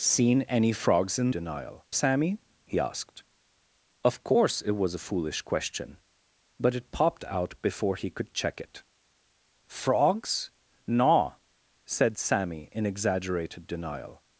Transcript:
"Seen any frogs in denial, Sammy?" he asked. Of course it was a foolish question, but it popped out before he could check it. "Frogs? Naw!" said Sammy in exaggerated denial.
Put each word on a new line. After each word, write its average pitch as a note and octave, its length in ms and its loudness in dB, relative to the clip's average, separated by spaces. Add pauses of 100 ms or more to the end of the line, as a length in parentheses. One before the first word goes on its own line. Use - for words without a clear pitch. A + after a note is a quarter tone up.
"Seen B2 480 4
any A2+ 220 4
frogs F#2+ 480 2
in B2 100 0
denial, D2+ 600 -8
Sammy?" D3 480 0 (260)
he - 140 -2
asked. - 420 -6 (840)
Of - 200 0
course F#3 400 2
it G#2 80 0
was F#2+ 240 0
a - 20 -6
foolish E2 460 -4
question, - 540 -4 (640)
but B2 140 2
it B2 160 -8
popped - 360 0
out F2+ 360 -4
before G2 340 0
he G2 140 -6
could - 240 -8
check - 260 -4
it. - 220 -16 (840)
"Frogs? D3 840 0 (360)
Naw!" B2 480 4 (500)
said A#2 320 2
Sammy F2+ 560 -2
in G#2+ 140 -2
exaggerated F#2 800 -2
denial. D2 560 -8 (160)